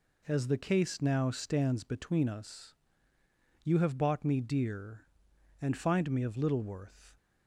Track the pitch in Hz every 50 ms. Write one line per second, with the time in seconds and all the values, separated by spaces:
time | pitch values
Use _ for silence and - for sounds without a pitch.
0 | _ _ _ _ _ - 151 147 123 127 143 131 - - 190 190 180 - - -
1 | 143 139 135 135 131 131 120 - - - 156 147 139 135 127 110 - _ 123 117
2 | - - 170 165 139 113 107 107 107 - - - - - _ _ _ _ _ _
3 | _ _ _ _ _ _ _ _ _ _ _ _ _ 151 165 165 175 160 135 131
4 | 147 143 151 147 - 147 143 131 123 113 143 139 127 113 104 98 98 107 113 107
5 | _ _ _ _ _ _ _ _ _ _ _ - 143 139 135 - - 165 175 185
6 | 165 151 135 127 123 123 107 127 143 156 143 123 107 101 101 92 95 95 - -
7 | - - - _ _ _ _ _ _